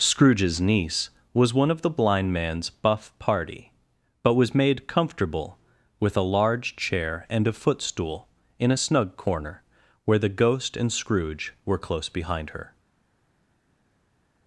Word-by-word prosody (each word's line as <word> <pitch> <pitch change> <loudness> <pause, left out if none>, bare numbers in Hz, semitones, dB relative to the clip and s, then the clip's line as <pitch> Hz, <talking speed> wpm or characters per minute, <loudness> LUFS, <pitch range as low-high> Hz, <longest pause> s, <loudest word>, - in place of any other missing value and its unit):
Scrooge's 100 - +5
niece 90 -3 +1 0.2
was 120 0 +4
one 135 +3 +4
of 165 0 -1
the 170 - +2
blind 100 - +1
man's 85 -1 -3
buff 110 0 -1
party, - - -3 0.5
but 120 - +5
was 125 -1 +3
made 135 -1 +3
comfortable 170 -3 -2 0.4
with 105 -1 0
a - - +4
large 105 +6 +1
chair 85 -2 -3
and 115 -1 +1
a 115 - +1
footstool, 85 -6 -3 0.3
in 120 +1 +3
a 130 - +2
snug 130 -9 +1
corner, 80 -6 -5 0.4
where 110 0 +5
the 105 -1 0
Ghost 120 +5 +1
and 120 -1 0
Scrooge 90 -9 -3
were - - 0
close - - -5
behind 80 -4 -6
her. - - -13
105 Hz, 140 wpm, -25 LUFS, 90-120 Hz, 0.5 s, Scrooge's